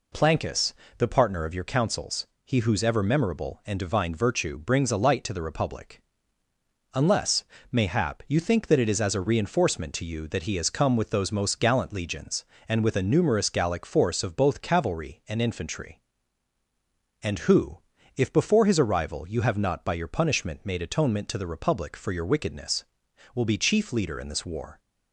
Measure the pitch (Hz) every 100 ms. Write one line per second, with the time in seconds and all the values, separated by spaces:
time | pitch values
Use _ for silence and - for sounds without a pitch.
0 | _ - 151 160 82 - - - - -
1 | 117 - 113 92 80 90 87 135 110 -
2 | - - - _ _ 127 113 104 113 113
3 | 95 147 104 78 71 - - 98 90 104
4 | 85 80 120 123 78 71 80 131 127 104
5 | 123 131 - 92 80 - 90 67 - -
6 | _ _ _ _ _ _ _ _ _ 131
7 | 156 175 - - - - - 120 98 120
8 | 80 - - 151 - 226 - 143 110 104
9 | 101 98 90 117 104 - 175 - 78 -
10 | 85 80 80 98 82 92 78 - 143 120
11 | 104 104 95 104 98 - 117 127 82 101
12 | 85 82 - - - - - 113 110 101
13 | 92 151 170 107 - 101 87 87 - 165
14 | 98 - 98 82 139 - - 175 123 82
15 | 73 - - 110 117 - 80 - - -
16 | _ _ _ _ _ _ _ _ _ _
17 | _ _ 107 101 - 185 73 - _ _
18 | _ - 127 160 - 220 208 165 117 90
19 | 80 76 80 113 120 101 98 85 - 85
20 | 82 - 165 123 85 73 101 92 85 -
21 | 147 104 98 101 90 80 - 123 76 -
22 | - 87 85 151 85 69 - - - _
23 | _ _ - 123 110 104 - 214 208 120
24 | 82 67 71 76 92 78 62 - _ _
25 | _